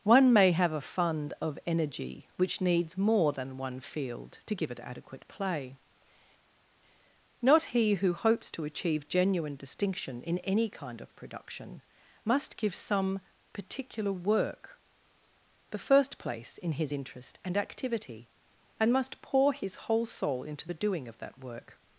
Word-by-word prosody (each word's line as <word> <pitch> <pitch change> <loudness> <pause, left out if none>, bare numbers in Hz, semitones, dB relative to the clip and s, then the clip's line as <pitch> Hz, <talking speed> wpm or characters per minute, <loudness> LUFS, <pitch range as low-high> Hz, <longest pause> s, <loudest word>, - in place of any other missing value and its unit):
One 250 +4 +9
may 195 -4 +9
have 175 -1 +3
a 155 -1 -3
fund 160 -1 -1
of 155 -3 -3
energy 145 - -2
which 185 +1 +1
needs 175 -1 +1
more 195 -7 +4
than 130 -1 -7
one 130 -1 -5
field 130 -2 -7
to 215 - -1
give 160 -8 -3
it 120 - -8
adequate 125 +1 -12
play; 155 -10 -4 1.6
not 290 +1 +6
he 215 -3 +5
who 185 -2 +2
hopes 225 +5 +2
to 160 - -5
achieve 155 0 -2
genuine 180 -5 +2
distinction 135 -2 -4
in 170 +2 -1
any 210 +4 +1
kind 125 - -10
of - - -16
production - - -12 0.4
must 255 +6 +1
give 210 -4 -1
some 195 -1 0 0.3
particular 215 -1 -3
work 195 +4 -1 0.9
the - - -5
first 275 -1 +4
place 120 -1 -7
in 170 -2 -3
his 150 -1 -2
interest 130 -3 -8
and 185 +1 -3
activity, 200 - -4 0.5
and 220 +2 +5
must 265 0 0
pour 275 +1 +4
his 195 -9 -5
whole 225 +1 0
soul 140 - -3
into 150 +2 -8
the 175 - -5
doing 170 - -2
of 115 - -14
that - - -12
work. 125 -3 -12
175 Hz, 155 wpm, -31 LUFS, 145-215 Hz, 1.6 s, One